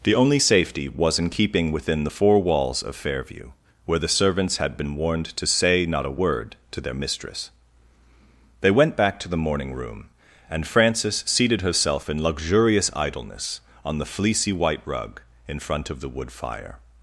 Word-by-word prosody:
The 105 - +4
only 140 +3 +5
safety 135 - +4
was 80 +4 +1
in 85 +1 -1
keeping 85 -6 0
within 75 0 -2
the 75 - -3
four 100 +4 +4
walls 65 -8 0
of - - -10
Fairview, 65 -2 -7 0.3
where - - +1
the - - -3
servants 95 -1 +2
had - - -3
been 75 0 -6
warned 80 +1 -3
to - - -4
say 90 0 +4
not 80 -4 -2
a 70 -1 -6
word - - -2 0.2
to - - -7
their 65 - -7
mistress. 70 0 -6 1.1
They 95 - +6
went 150 +9 +5
back 100 -1 +1
to - - -8
the 90 -1 -3
morning 75 -4 -3
room, 65 -1 -11 0.4
and 80 -1 -5
Frances 115 -2 +3
seated 120 -5 +3
herself 85 -6 +1
in 75 +1 -3
luxurious 90 +5 +3
idleness 75 -2 -5 0.3
on 75 +1 -4
the 75 - -4
fleecy 105 +1 0
white 85 -4 -1
rug - - -8 0.3
in 70 +1 -8
front - - -5
of - - -11
the 70 - -9
wood 65 -1 -10
fire. - - -10
80 Hz, 180 wpm, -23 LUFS, 75-100 Hz, 1.1 s, They